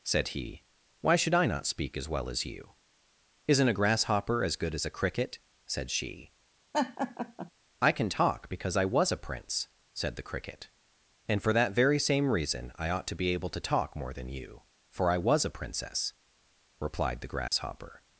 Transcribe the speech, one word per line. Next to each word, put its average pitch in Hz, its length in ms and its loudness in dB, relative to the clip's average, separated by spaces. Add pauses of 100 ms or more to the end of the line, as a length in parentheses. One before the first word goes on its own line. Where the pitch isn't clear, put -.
said - 260 0
he. 60 340 -6 (380)
'Why 160 140 4
should 165 180 2
I 175 120 4
not 85 220 0
speak - 300 -4
as 67 120 -6
well 67 200 -2
as 62 160 -4
you? 50 280 -10 (760)
Isn't 135 220 6
a 110 40 4
Grasshopper 107 720 2
as 85 120 0
good 80 180 -2
as 78 100 -4
a 78 60 -2
Cricket?' - 480 -2 (280)
said - 240 -4
she. - 420 -6 (1500)
'I 139 120 4
can 110 160 0
talk - 400 0
because 92 280 -2
I 95 80 4
was 131 260 2
a 90 60 0
Prince,' - 500 -8 (260)
said 73 220 -4
the - 80 -8
Cricket. - 460 -10 (580)
'And 104 140 2
for 110 120 4
that 110 200 4
very 135 260 6
same 143 300 2
reason 69 480 0
I 82 120 -2
ought 90 180 -2
to - 80 -4
be 90 140 0
able 90 220 0
to 90 100 -6
talk - 360 -2
more 76 180 -6
than - 160 -8
you, 110 340 -10 (260)
for 87 220 2
I 87 60 4
was 120 280 2
a - 60 -2
Princess,' - 640 -6 (680)
replied 65 420 0
the - 60 -8
Grasshopper. - 760 -6 (160)